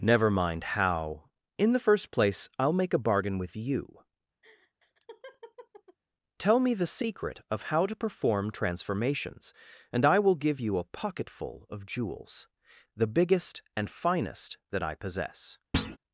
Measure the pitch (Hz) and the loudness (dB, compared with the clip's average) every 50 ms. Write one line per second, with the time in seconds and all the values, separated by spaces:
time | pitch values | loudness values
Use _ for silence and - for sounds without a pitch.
0 | 98 107 120 110 110 107 101 95 90 85 82 82 - - - 104 98 92 87 80 | 6 6 6 6 6 4 4 4 2 0 0 -4 -6 -4 0 2 2 2 2 0
1 | 80 78 76 73 _ _ _ _ _ _ _ - 196 220 240 247 - 214 208 202 | -2 -4 -8 -10 _ _ _ _ _ _ _ 0 0 2 2 2 4 4 4 4
2 | - - - - 110 101 101 - - - _ - 131 147 170 185 185 180 - 143 | 2 -2 2 4 4 4 4 0 -4 -4 _ 0 0 2 2 2 0 0 0 0
3 | 107 117 101 101 95 101 95 95 90 90 - 107 110 131 139 98 - - - - | 0 2 2 2 0 0 -2 -2 -4 -6 -6 -8 -4 -2 -4 -4 -4 -8 -18 -20
4 | _ _ _ _ _ _ _ _ _ - - _ _ _ _ _ _ _ _ _ | _ _ _ _ _ _ _ _ _ -20 -20 _ _ _ _ _ _ _ _ _
5 | _ - 440 _ - 539 _ _ - 453 _ - - _ _ 415 _ - _ _ | _ -20 -20 _ -20 -20 _ _ -20 -20 _ -20 -20 _ _ -20 _ -20 _ _
6 | _ _ _ _ _ _ _ _ - 196 226 254 254 254 240 190 175 170 - - | _ _ _ _ _ _ _ _ 2 4 4 4 4 2 2 2 0 -2 0 -2
7 | 240 226 - - - 78 64 - - _ 110 107 - - 147 160 185 196 214 _ | -4 -4 -4 -4 -8 -8 -8 -10 -6 _ -6 -4 -2 0 2 2 2 0 -2 _
8 | - - - - - 123 107 101 98 110 - - 107 92 87 87 - - 101 98 | -6 -6 -4 0 0 2 2 2 0 -2 -4 -2 -2 -2 -2 -2 -4 -4 -2 0
9 | 113 131 143 - - - - - - - - - - - - - - _ - 120 | 0 0 -2 -2 -6 -8 -10 -12 -14 -14 -14 -16 -20 -20 -20 -20 -18 _ 0 4
10 | 127 147 170 202 202 196 185 143 139 151 147 143 120 107 98 90 87 _ - - | 4 6 6 6 6 4 4 4 2 0 0 0 0 0 0 0 -2 _ -10 -8
11 | - 202 - - - - - - 78 64 58 - - _ - 101 98 95 - 123 | -8 -6 -6 -6 -8 -8 -8 -10 -8 -8 -8 -12 -14 _ -12 -12 -10 -8 -4 -4
12 | 117 90 67 - - - - - - _ _ _ _ _ - - _ _ _ 107 | -4 -4 -4 -8 -10 -10 -10 -10 -10 _ _ _ _ _ -20 -20 _ _ _ -2
13 | 113 107 110 165 180 170 190 180 - - - - _ _ _ 107 104 101 - - | -2 2 4 2 4 4 4 2 2 -2 -4 -6 _ _ _ -4 -4 -4 -6 -2
14 | - 170 185 175 117 76 58 - - - - _ _ _ - 95 87 78 78 _ | -2 0 0 0 -2 -4 -4 -6 -8 -8 -8 _ _ _ -4 -4 -4 -4 -6 _
15 | - 95 85 95 82 - - - - - - _ _ _ - - - - - _ | -6 -4 -4 -4 -4 -4 -6 -8 -8 -8 -10 _ _ _ -2 -2 -2 -2 -10 _
16 | _ _ | _ _